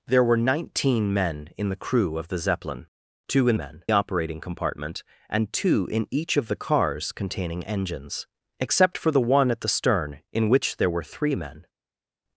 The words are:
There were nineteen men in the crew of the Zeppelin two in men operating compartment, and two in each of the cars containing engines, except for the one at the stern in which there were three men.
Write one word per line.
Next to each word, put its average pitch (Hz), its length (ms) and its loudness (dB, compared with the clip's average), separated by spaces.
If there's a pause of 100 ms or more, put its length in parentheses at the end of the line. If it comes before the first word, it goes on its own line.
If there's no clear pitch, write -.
There 127 160 4
were 120 140 4
nineteen 120 760 0
men 80 440 -2
in 104 120 -2
the 95 60 -2
crew 90 420 0
of 80 100 -6
the 90 120 -2
Zeppelin 80 480 -2 (400)
two 131 200 4
in 113 80 4
men 76 380 -4
operating 85 500 0
compartment, 82 640 -6 (260)
and 110 240 -2
two 139 380 0
in 110 180 -2
each 156 280 -2
of 120 100 -2
the 110 80 -2
cars 80 560 -2
containing 87 540 -4
engines, 87 600 -6 (340)
except 185 380 2
for 160 140 2
the 139 100 4
one 127 300 4
at 117 100 -2
the 113 60 -4
stern 82 540 0 (100)
in 110 180 2
which 131 280 2
there 95 120 4
were 85 140 0
three 151 320 -2
men. 78 280 -8 (720)